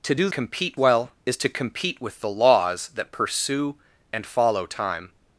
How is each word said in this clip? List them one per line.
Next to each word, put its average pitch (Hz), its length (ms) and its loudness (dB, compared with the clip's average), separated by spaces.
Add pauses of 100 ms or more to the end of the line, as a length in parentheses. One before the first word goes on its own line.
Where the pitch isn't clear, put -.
To 143 120 0
do 170 160 0
compete 170 500 -6
well 127 320 4 (160)
is 127 120 -2
to - 120 0
compete - 500 -6
with 117 200 -10
the 107 100 -4
laws 101 580 4
that - 240 -10
pursue 143 640 -4 (360)
and 110 120 -6
follow 110 400 0
Time. 90 480 -6 (260)